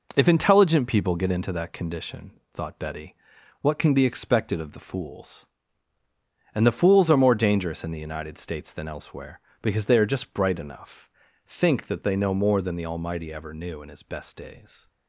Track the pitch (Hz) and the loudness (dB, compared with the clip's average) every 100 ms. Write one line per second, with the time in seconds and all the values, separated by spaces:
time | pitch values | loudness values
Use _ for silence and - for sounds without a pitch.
0 | _ 147 135 165 - 202 185 160 123 107 | _ 2 4 4 6 6 6 4 2 0
1 | 92 87 92 90 90 85 82 - 85 82 | 0 -2 0 -2 -2 -6 -6 -8 -8 -6
2 | - 87 90 _ _ - 78 - 76 67 | -10 -14 -16 _ _ -10 -10 -8 -10 -8
3 | 80 _ _ _ _ _ 139 151 156 135 | -14 _ _ _ _ _ -2 2 2 4
4 | 131 - - 117 - 85 78 - - 95 | 2 0 0 0 0 -6 -6 -12 -10 -8
5 | 76 92 - - _ _ _ _ _ _ | -8 -12 -18 -20 _ _ _ _ _ _
6 | _ _ _ _ _ 107 117 - 180 196 | _ _ _ _ _ 2 2 6 6 6
7 | 165 139 131 113 110 104 90 78 82 80 | 6 6 6 4 4 2 0 -6 -8 -8
8 | 78 78 78 78 - 78 - - 78 76 | -6 -8 -8 -12 -8 -8 -8 -10 -8 -10
9 | - 73 69 - _ _ 113 104 101 120 | -12 -14 -14 -18 _ _ -2 -2 2 4
10 | 107 135 - - 95 85 73 69 - - | 4 0 -4 -2 0 0 -6 -14 -18 -20
11 | _ _ _ _ _ - 175 131 - 90 | _ _ _ _ _ 0 0 0 -2 -4
12 | 101 98 101 95 104 101 92 85 82 82 | -2 0 0 2 2 2 -2 -6 -6 -6
13 | 85 87 80 78 78 78 87 78 73 73 | -6 -6 -8 -10 -12 -10 -10 -10 -14 -18
14 | - 78 - - 69 - - - _ _ | -12 -12 -12 -16 -16 -18 -20 -20 _ _